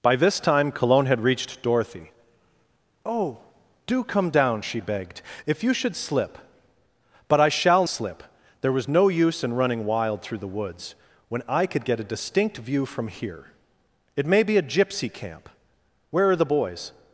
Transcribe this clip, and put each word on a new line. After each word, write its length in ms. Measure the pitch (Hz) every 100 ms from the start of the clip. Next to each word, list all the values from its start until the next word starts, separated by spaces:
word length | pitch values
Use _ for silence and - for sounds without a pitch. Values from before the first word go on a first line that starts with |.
By 140 | 120
this 240 | 127 175 -
time 320 | - 143 143
Cologne 340 | - 120 131
had 160 | 135 123
reached 400 | 117 123 - -
Dorothy. 500 | 120 120 107 90 80 _ _ _ _ _ _ _ _ _
"Oh, 320 | - 233 175 117 - _ _ _
do 180 | - 254
come 280 | - 202 180
down," 320 | 147 131 110
she 180 | - 117
begged. 400 | 101 101 90 - - - -
"If 160 | 151
you 120 | 233
should 220 | 254 240 175
slip" 420 | - 139 95 - - _ _ _ _ _ _ _ _
"But 120 | 147
I 100 | 151
shall 340 | - 180 180 175
slip. 340 | - 107 - - _ _ _
There 120 | 135
was 140 | 131 135
no 220 | 160 196
use 340 | 165 165 160
in 100 | 123
running 320 | 120 127 117
wild 360 | 104 113 113 107
through 180 | - 107
the 160 | 95
woods, 400 | 101 101 85 - - _ _ _
when 160 | 120 117
I 180 | 143 185
could 160 | 151
get 160 | 120 113
a 60 |
distinct 520 | 101 110 - 190 214 -
view 280 | 113 139
from 240 | 135 - 110
here. 420 | - 107 80 - _ _ _ _ _ _
It 100 | -
may 180 | 143 202
be 140 | 214 214
a 60 |
gypsy 500 | 139 139 196 - 117
camp. 360 | - 95 80 - _ _ _ _ _ _
Where 200 | 165 196
are 60 | 175
the 80 |
boys?" 480 | 147 147 98 87 - - _